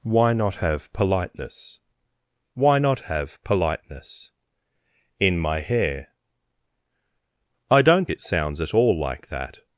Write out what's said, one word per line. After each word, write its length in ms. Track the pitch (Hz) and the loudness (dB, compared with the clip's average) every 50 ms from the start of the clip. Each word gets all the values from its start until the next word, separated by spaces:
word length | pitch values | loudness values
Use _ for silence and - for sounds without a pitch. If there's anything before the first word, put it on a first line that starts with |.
| _ | _
Why 300 | 113 110 113 117 117 117 | 2 2 4 4 4 2
not 220 | 113 107 101 95 | 0 0 -2 -2
have 360 | - 92 82 76 76 - - - | -2 -2 -2 -2 -2 -6 -12 -4
politeness. 840 | - 104 95 95 92 87 - _ - 67 - - - - - - _ _ _ _ _ _ _ _ _ _ _ _ _ _ _ _ | -2 0 0 0 -2 -2 -6 _ -12 -12 -12 -12 -16 -18 -18 -18 _ _ _ _ _ _ _ _ _ _ _ _ _ _ _ _
Why 260 | 123 131 147 143 139 | 0 2 2 4 4
not 220 | 143 139 135 - | 2 0 0 -2
have 420 | - - 80 76 73 69 - _ _ | -4 -6 -4 -4 -4 -6 -10 _ _
politeness. 880 | - 104 95 85 78 80 - _ _ 71 67 - - - - - - _ _ _ _ _ _ _ _ _ _ _ _ _ _ _ _ _ _ | -2 0 2 2 0 -2 -4 _ _ -16 -16 -16 -16 -18 -18 -20 -20 _ _ _ _ _ _ _ _ _ _ _ _ _ _ _ _ _ _
In 200 | 98 95 90 85 | 0 2 2 0
my 200 | 82 78 78 78 | -2 -2 -2 -4
hair. 480 | 78 - 120 120 101 76 69 69 69 _ _ _ _ _ _ _ _ _ _ _ _ _ _ _ _ _ _ _ _ _ _ _ _ _ _ _ _ _ _ _ _ _ | -4 -4 -2 -2 -2 -2 -4 -8 -12 _ _ _ _ _ _ _ _ _ _ _ _ _ _ _ _ _ _ _ _ _ _ _ _ _ _ _ _ _ _ _ _ _
I 120 | 127 139 | 4 6
don't 300 | 131 151 170 190 185 - | 6 6 4 4 2 -2
it 120 | 82 - | -6 -6
sounds 420 | - - 98 85 76 76 73 78 | -4 -2 -2 -2 -2 -2 -4 -4
at 140 | 82 - - | -4 0 2
all 240 | 110 123 120 95 80 | 4 4 4 2 2
like 300 | 73 65 65 - - _ | -2 -4 -6 -8 -10 _
that. 300 | 76 65 65 64 - - _ _ _ | -8 -8 -8 -10 -12 -20 _ _ _